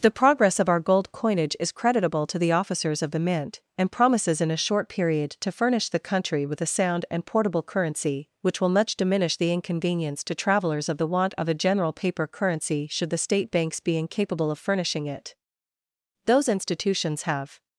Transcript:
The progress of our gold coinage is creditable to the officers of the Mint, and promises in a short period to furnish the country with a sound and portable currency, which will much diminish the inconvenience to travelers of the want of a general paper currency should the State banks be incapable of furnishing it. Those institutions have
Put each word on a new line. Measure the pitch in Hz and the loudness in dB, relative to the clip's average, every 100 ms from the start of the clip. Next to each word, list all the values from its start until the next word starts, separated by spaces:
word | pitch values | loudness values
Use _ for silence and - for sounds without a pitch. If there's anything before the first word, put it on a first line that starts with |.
The | 226 | 2
progress | - 262 294 202 - | 6 4 6 4 4
of | 185 | 2
our | 175 | 2
gold | 165 190 190 | 4 2 2
coinage | - 226 190 156 - | -2 0 2 0 -2
is | 170 | -6
creditable | - 233 247 175 160 | 0 2 2 2 0
to | 151 175 | -2 0
the | 170 | 2
officers | 165 190 175 160 151 | 2 0 -2 -2 -2
of | 151 | -2
the | 160 | -2
Mint, | 170 170 143 - _ - | 0 0 -4 -10 _ -2
and | 185 | -2
promises | - 247 233 - 156 | 4 4 4 0 0
in | 160 | 0
a | 160 | 0
short | - 208 - | 0 -2 -2
period | - 170 156 147 - | -2 0 2 -2 -4
to | 202 | -8
furnish | - 247 240 - | 0 0 2 0
the | 165 | -4
country | - 190 - 151 143 | -2 -2 0 -2 -2
with | 147 | -4
a | 165 | -2
sound | - 185 175 - | 0 0 0 -2
and | 170 - | -6 -2
portable | 220 214 170 | 0 2 0
currency, | - 202 165 151 156 139 151 _ | -2 -2 -2 -2 -4 -4 -8 _
which | 185 - | -2 0
will | 185 | 2
much | 190 220 - | 4 2 0
diminish | 185 196 170 - | 0 2 0 0
the | 170 | 0
inconvenience | 175 - 170 175 175 156 143 | 0 -2 -2 0 -2 -2 -6
to | - | -6
travelers | 156 - 202 180 151 147 | -4 0 0 0 -2 -2
of | 151 | -2
the | 160 | 0
want | 180 190 - | 0 0 -2
of | 165 | -4
a | |
general | 156 185 202 160 | 0 0 2 -2
paper | - 185 - 156 | -2 -4 -2 -6
currency | - 190 160 - 151 147 | -2 -2 -2 -2 -4 -4
should | - 170 | -4 -2
the | 165 | -2
State | - 196 - | 0 -2 0
banks | 170 165 - | 0 -2 -4
be | - 160 | -2 -2
incapable | 160 - 202 165 151 | -2 -2 -2 0 -2
of | 151 | -2
furnishing | - 196 170 160 147 | -2 -2 -2 -4 -6
it. | 139 - _ _ _ _ _ _ _ _ _ | -8 -14 _ _ _ _ _ _ _ _ _
Those | - 254 285 | 2 4 4
institutions | 196 - 175 196 190 160 151 | 0 -2 -2 0 0 -2 -2
have | - 143 139 - _ | -2 -4 -6 -14 _